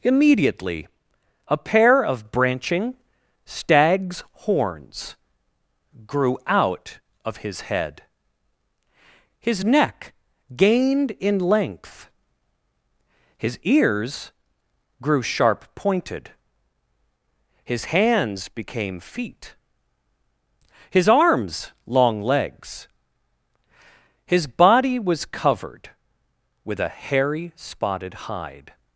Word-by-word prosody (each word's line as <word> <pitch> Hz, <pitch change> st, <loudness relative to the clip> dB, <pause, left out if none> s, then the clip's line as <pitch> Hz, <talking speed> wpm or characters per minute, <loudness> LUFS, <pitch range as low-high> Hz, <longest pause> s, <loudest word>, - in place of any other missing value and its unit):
Immediately 250 Hz, -, +3 dB, 0.6 s
a 150 Hz, -, +1 dB
pair 230 Hz, -, +5 dB
of 110 Hz, -, -5 dB
branching 130 Hz, -, -1 dB, 0.5 s
stag's 180 Hz, +4 st, +2 dB
horns 90 Hz, -, -4 dB, 0.9 s
grew 135 Hz, -2 st, -1 dB
out -, -, 0 dB, 0.2 s
of 110 Hz, -1 st, -7 dB
his 105 Hz, -4 st, -9 dB
head, -, -, -5 dB, 1.4 s
his 225 Hz, -4 st, -2 dB
neck 265 Hz, +9 st, +1 dB, 0.4 s
gained 255 Hz, -, +3 dB
in 200 Hz, 0 st, 0 dB
length, 185 Hz, -, -2 dB, 1.3 s
his 115 Hz, +2 st, -5 dB
ears 140 Hz, -, +1 dB, 0.7 s
grew 145 Hz, -1 st, +1 dB
sharp 115 Hz, -2 st, +1 dB
pointed, 190 Hz, -3 st, -4 dB, 1.3 s
his 120 Hz, -2 st, -5 dB
hands 170 Hz, -, +1 dB
became 105 Hz, -5 st, -8 dB
feet, 240 Hz, -, -11 dB, 1.4 s
his 185 Hz, +1 st, +3 dB
arms 220 Hz, -, +3 dB, 0.2 s
long 120 Hz, -4 st, +3 dB
legs, 135 Hz, +6 st, -3 dB, 1.4 s
his 180 Hz, -3 st, +1 dB
body 235 Hz, -, +5 dB
was 175 Hz, -7 st, -2 dB
covered -, -, -3 dB, 0.8 s
with -, -, -6 dB
a -, -, -2 dB
hairy 145 Hz, +5 st, -2 dB
spotted 95 Hz, -, -6 dB, 0.2 s
hide. 70 Hz, +1 st, -11 dB
155 Hz, 80 wpm, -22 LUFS, -, 1.4 s, pair